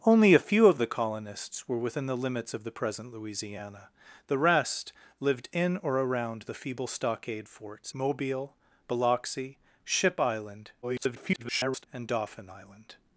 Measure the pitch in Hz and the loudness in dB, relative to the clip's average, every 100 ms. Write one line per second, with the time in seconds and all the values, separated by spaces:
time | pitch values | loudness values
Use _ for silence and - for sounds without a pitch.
0 | 226 226 208 156 - 208 220 143 117 - | 8 8 10 8 8 8 8 8 0 0
1 | 113 110 104 101 - - - 120 120 147 | -2 -4 -8 -12 -12 -12 -6 -4 -2 -4
2 | 135 127 131 123 113 110 110 - 117 107 | -4 -2 -2 -4 -6 -8 -8 -4 -4 -4
3 | 120 113 107 101 104 104 101 98 98 _ | -12 -10 -10 -8 -10 -10 -12 -14 -20 _
4 | - - _ 135 160 165 127 - - - | -20 -20 _ 2 4 4 2 -8 -12 -20
5 | - _ 139 123 - 170 180 185 165 131 | -20 _ 0 0 -2 0 0 0 0 0
6 | 131 123 117 113 104 110 139 127 123 - | 0 0 -2 -6 -10 -10 -8 -6 -6 -4
7 | 123 110 - 110 104 - 107 107 - 131 | -4 -4 -6 -8 -10 -16 -16 -14 -14 -4
8 | 135 139 135 131 139 _ _ _ - 123 | -2 -2 -4 -4 -8 _ _ _ -4 0
9 | 123 123 - - 135 - _ _ - - | 2 2 -2 -8 -10 -12 _ _ -4 0
10 | 185 175 131 110 104 104 107 _ 123 127 | 0 2 0 0 -8 -14 -20 _ -6 -4
11 | 131 117 - 143 117 - 131 131 - 127 | -4 -6 -6 -4 -4 -4 -2 -4 -10 -12
12 | 117 120 104 - 95 95 98 101 - - | -4 -4 -4 -10 -18 -18 -20 -20 -20 -20
13 | _ | _